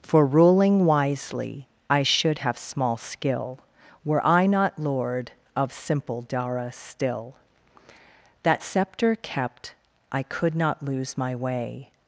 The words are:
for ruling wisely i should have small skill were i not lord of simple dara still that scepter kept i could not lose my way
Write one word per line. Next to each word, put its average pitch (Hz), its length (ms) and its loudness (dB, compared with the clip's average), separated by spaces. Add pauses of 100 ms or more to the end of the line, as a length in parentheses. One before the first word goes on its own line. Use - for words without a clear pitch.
for 156 240 4
ruling 185 600 6
wisely 139 800 0 (220)
i 143 140 2
should 151 360 0
have 123 180 -2
small 120 400 -2
skill 127 600 -6 (440)
were 151 220 0
i 175 220 4
not 196 320 0
lord 127 520 -4 (240)
of 131 160 -2
simple 131 520 -4
dara 123 480 -4
still 123 640 -8 (1080)
that 160 200 2
scepter 226 540 -2
kept - 600 -8 (360)
i 135 120 -2
could 165 320 -2
not 165 280 0
lose 135 340 -4
my 127 180 -2
way 123 540 -6 (180)